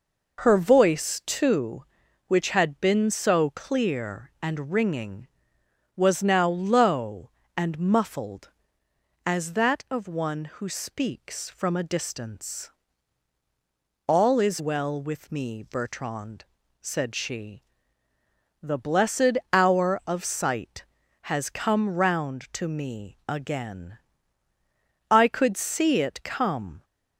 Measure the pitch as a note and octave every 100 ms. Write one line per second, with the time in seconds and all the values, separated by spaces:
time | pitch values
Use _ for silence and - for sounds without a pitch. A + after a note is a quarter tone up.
0 | _ _ _ - A#3+ G3 E3+ C4+ G3 D#3
1 | - - - - C#4+ F3+ A#2 C3 - _
2 | _ _ _ F#3 - G3+ E3 C#3+ F#3+ G#3
3 | G#3+ - - F3 D3+ - - C4+ A3 C3
4 | A2 G#2 B2 _ D#3+ D#3 C#3 G3+ A3 C#3
5 | G#2+ G2+ C3 _ _ _ _ _ _ -
6 | F#3+ F3+ G3 F#3+ F3 F3 F#3+ B3 A3+ C#3
7 | A2 G2+ - _ _ - E3+ D#3 F3+ A3
8 | G#3 - G#2+ G2 - _ _ _ _ _
9 | _ _ F3 F3+ E3 F#3+ A#3 C#4+ - B3+
10 | F#3+ E3 D#3+ D3+ D3+ - G3 - - -
11 | B3+ A#2+ - - - - F3+ F3 E3+ E3+
12 | - - A2+ G#2 - - - _ _ _
13 | _ _ _ _ _ _ _ _ _ _
14 | - E3 A3 C4 G#3 F3 D3+ D3 C#3+ D3
15 | C#3+ D3+ - D3+ B2 A2 G#2 C3 A#2+ -
16 | B2+ A2 G#2+ G#2 - _ _ _ - -
17 | B2+ - - A#2+ G#2+ G2+ _ _ _ _
18 | _ _ _ _ _ _ C#3+ C#3+ D3 E3+
19 | G#3+ - C4 A#3+ _ F#3+ F#3 F#3 F3+ G3
20 | - F3+ - - D3 A#2+ - - _ _
21 | _ _ - D3 C3+ - - G#3+ G#3 F3
22 | F#3 E3+ D3 C3 - - E3+ D3+ C#3 A2+
23 | G2+ - - D3 C3+ C#3+ A#2 F#2+ F2 G#2+
24 | _ _ _ _ _ _ _ _ _ _
25 | _ A3 A#3 - B3+ G3 - - D#4+ A#3
26 | C3+ - - - A#3 C#3 F#2+ D#2+ _ _
27 | _